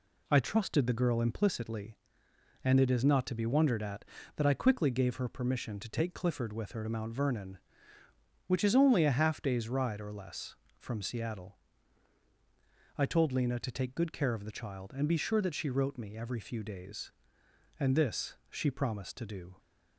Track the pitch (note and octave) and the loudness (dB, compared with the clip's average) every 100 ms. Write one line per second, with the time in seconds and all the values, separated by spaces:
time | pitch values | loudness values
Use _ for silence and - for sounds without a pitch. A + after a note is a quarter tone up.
0 | _ _ _ C#3+ - A3 - D#3 B2 A2+ | _ _ _ 2 4 0 2 0 2 2
1 | B2 A#2 A#2 - G#3 - A2 A2 G2+ - | 2 2 0 2 0 0 -6 -6 -8 -14
2 | _ _ _ _ _ _ C3 C3 B2+ B2 | _ _ _ _ _ _ 4 4 6 4
3 | C3+ C#3 - A2+ A2+ C#3+ D#3 A2+ G#2 G2+ | 4 2 0 -4 0 2 2 2 -4 -8
4 | - - - - C#3+ C#3 C4 C4 D3 B2 | -12 -20 -16 0 0 4 2 4 0 2
5 | B2+ - B2+ - B2 B2+ - G2+ A2+ - | 0 0 -6 -2 -2 -2 -4 -8 -4 -2
6 | F3 - F3 - A#2 G#2+ G#2 A2+ A2 A2+ | -2 0 -2 -2 -4 -4 -6 -4 -4 -2
7 | A2 A2+ C#3+ A2+ F#2+ F#2 _ _ - - | -4 0 0 0 -6 -12 _ _ -20 -20
8 | - _ _ _ - F3+ G#3 A#3+ C#4 G#3+ | -20 _ _ _ 0 2 4 6 6 6
9 | D3+ B2+ D#3 D#3 C3+ B2 A2+ C3 B2+ G#2 | 6 4 2 2 0 0 0 0 0 -2
10 | G#2 G#2 F#2+ - - - _ _ - A2+ | -6 -8 -10 -12 -14 -16 _ _ -6 -4
11 | G2 A#2 A#2 G#2 F#2 _ _ _ _ _ | -4 -4 -4 -6 -12 _ _ _ _ _
12 | _ _ _ _ _ _ _ _ _ - | _ _ _ _ _ _ _ _ _ -4
13 | C#3 E3 D#3+ B2+ B2 A#2+ - - C3 D3 | 0 2 2 2 0 -2 -4 -4 -4 -2
14 | E3+ - C3+ A2 G#2 - A2 F#2+ F#2+ C3 | -2 0 -2 -2 -6 -8 -10 -10 -10 -4
15 | D3 E3 - A3 F#3 - C3 B2+ C3+ - | 0 0 0 0 0 -4 -2 0 0 -4
16 | G#2 G#2+ A#2 B2 - A#2 G#2+ F#2+ F#2+ - | -8 -8 -4 -6 -4 -6 -6 -8 -10 -12
17 | - _ _ _ _ _ _ _ C#3 C3+ | -14 _ _ _ _ _ _ _ 2 2
18 | C3+ - - - _ - D3 - B2+ G#2 | 2 -2 -10 -14 _ -2 -2 0 -4 -4
19 | F#2 - G#2 G2 F2 F#2+ _ _ _ | -8 -10 -8 -8 -10 -18 _ _ _